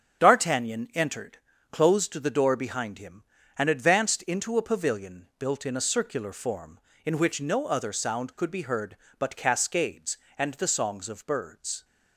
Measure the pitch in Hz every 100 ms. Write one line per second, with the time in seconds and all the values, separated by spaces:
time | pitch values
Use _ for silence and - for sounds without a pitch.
0 | _ _ 175 240 175 131 117 113 117 170
1 | 151 117 101 - _ _ _ - 160 202
2 | 180 160 139 131 135 127 127 123 113 92
3 | 95 95 _ _ _ - 147 139 151 190
4 | 220 - - 185 226 226 226 220 160 104
5 | 95 90 90 _ 135 139 139 127 - 240
6 | - 131 104 - 127 95 80 90 _ _
7 | - 156 165 - 143 226 302 139 117 -
8 | 120 113 127 - 170 190 131 117 101 -
9 | - _ 135 - 131 120 - 170 135 -
10 | - - _ - 143 135 175 - 110 101
11 | 98 104 - 143 85 - - - _ _
12 | _